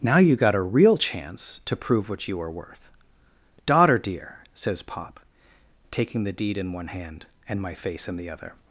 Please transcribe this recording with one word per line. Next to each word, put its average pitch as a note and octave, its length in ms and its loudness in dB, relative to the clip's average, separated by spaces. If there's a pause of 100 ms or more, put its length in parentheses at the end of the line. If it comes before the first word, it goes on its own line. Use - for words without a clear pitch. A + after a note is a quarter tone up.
Now A#2+ 140 4
you F3 180 8
got G#2+ 200 4
a G2 60 2
real D3 360 6
chance - 680 -8
to - 100 -2
prove A2 340 0
what G2+ 180 -8
you F#2 140 -6
are E2 80 -6
worth." - 400 -14 (760)
"Daughter D3+ 320 6
dear!" - 400 -10 (120)
says F#2+ 300 -4
pop, - 380 -14 (720)
taking A2+ 320 -4
the G2+ 80 -4
deed G#2 260 -4
in F#2 160 -4
one F2 140 -8
hand D#2+ 400 -12 (200)
and G#2 140 -4
my F2+ 140 -8
face - 320 -6
in F#2 80 -6
the F2 140 -8
other. - 260 -14 (140)